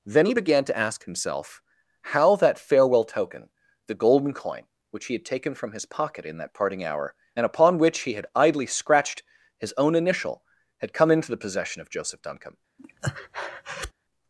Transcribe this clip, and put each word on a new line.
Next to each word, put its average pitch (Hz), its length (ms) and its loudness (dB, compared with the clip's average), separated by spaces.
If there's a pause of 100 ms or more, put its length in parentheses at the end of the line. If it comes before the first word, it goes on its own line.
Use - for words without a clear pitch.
Then 139 200 4
he 233 80 0
began 160 340 2
to - 120 -4
ask 110 280 -4
himself 78 560 -8 (400)
how 165 360 4
that 156 220 2
farewell 131 440 4
token, 87 460 -6 (380)
the 110 80 -6
golden 135 380 4
coin, 69 300 -10 (280)
which - 160 -14
he 127 60 -4
had 107 120 -6
taken 135 300 -6
from 110 180 -10
his 110 120 -12
pocket - 400 -8
in 80 120 -10
that 80 160 -12
parting 98 320 -2
hour, 76 300 -6 (200)
and 117 100 0
upon 165 340 4
which 160 220 2
he 127 120 -6
had 104 220 -8
idly 147 300 4
scratched - 580 0 (340)
his - 200 -10
own 156 180 2
initial, 170 480 -2 (360)
had - 140 -8
come 160 180 4
into 160 180 4
the 117 80 -4
possession 92 440 -6
of 76 80 -18
Joseph - 320 -10
Duncombe. - 360 -16 (1700)